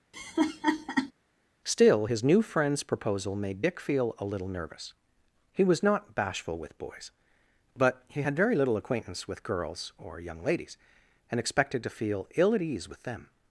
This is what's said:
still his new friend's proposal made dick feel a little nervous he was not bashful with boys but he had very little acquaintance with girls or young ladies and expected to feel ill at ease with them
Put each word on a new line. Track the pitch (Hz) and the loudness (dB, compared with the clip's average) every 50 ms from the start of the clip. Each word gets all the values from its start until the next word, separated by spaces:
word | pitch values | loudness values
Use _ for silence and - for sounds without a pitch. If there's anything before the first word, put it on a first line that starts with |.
| _ _ - - - - - 330 311 311 - - - 302 311 - - - - - - - _ _ _ _ _ _ _ _ _ _ _ | _ _ -20 -18 -18 -6 2 2 2 2 0 0 0 0 0 0 -6 -2 -2 -2 -2 -2 _ _ _ _ _ _ _ _ _ _ _
still | - - - 233 226 143 107 107 | -6 4 8 8 8 8 6 4
his | 107 117 107 113 | 0 0 2 4
new | 135 170 220 | 6 6 6
friend's | 220 - - 165 147 143 143 139 - | 4 2 0 0 2 2 0 -2 0
proposal | - - 110 - 113 101 98 95 101 98 | -2 -4 -2 0 -2 -2 0 -2 -4 -4
made | 101 101 98 98 95 | -2 -2 -4 -2 -2
dick | 107 185 - - | -2 -2 -2 -4
feel | - - 147 135 123 113 - - | -4 -2 0 0 0 0 -2 -4
a | 101 | -4
little | 101 104 98 92 95 | -4 -4 -4 -4 -4
nervous | 92 90 82 76 - - - - _ _ _ _ _ _ _ _ _ _ _ _ | -4 -6 -6 -8 -10 -16 -16 -18 _ _ _ _ _ _ _ _ _ _ _ _
he | _ - 196 | _ 2 4
was | 185 170 156 | 4 4 4
not | - 202 208 196 - - - | 4 2 2 2 -2 -6 -4
bashful | - 104 95 92 - - - 82 82 | -2 -2 -2 -4 -6 -6 -6 -8 -8
with | 78 71 - _ | -8 -12 -12 _
boys | - - - - - - _ _ _ _ _ _ _ _ _ _ _ _ _ | -12 -12 -12 -14 -18 -18 _ _ _ _ _ _ _ _ _ _ _ _ _
but | 123 131 127 127 - _ _ | 4 4 4 4 0 _ _
he | - 147 | -6 -2
had | 135 143 143 | -2 -2 2
very | 156 196 240 240 | 2 2 2 4
little | 147 135 131 110 | 2 2 2 2
acquaintance | 101 - - 127 113 - - 90 - - | -2 0 -2 -4 -4 -4 -8 -12 -12 -10
with | - 95 - | -10 -12 -10
girls | _ - 104 87 82 78 82 - - - _ | _ -4 -4 -2 -2 -6 -8 -10 -14 -14 _
or | _ - 92 82 85 | _ -16 -16 -14 -12
young | 85 85 82 80 | -12 -12 -12 -6
ladies | 85 131 170 - - - - _ _ _ _ _ _ _ _ _ _ _ | -4 -4 -4 -4 -6 -12 -18 _ _ _ _ _ _ _ _ _ _ _
and | 120 120 | -4 -4
expected | 113 - - - 135 - - 123 | -4 0 0 0 0 0 -2 -6
to | 113 110 | -6 -6
feel | - - 117 104 104 98 92 - - | -6 -4 -4 -4 -2 -4 -6 -4 0
ill | 156 175 208 233 | 2 2 4 2
at | 214 | 0
ease | 170 160 131 90 - - | -2 -4 -6 -8 -8 -12
with | - - | -16 -12
them | - 127 117 92 - _ _ _ _ _ | -10 -10 -10 -10 -14 _ _ _ _ _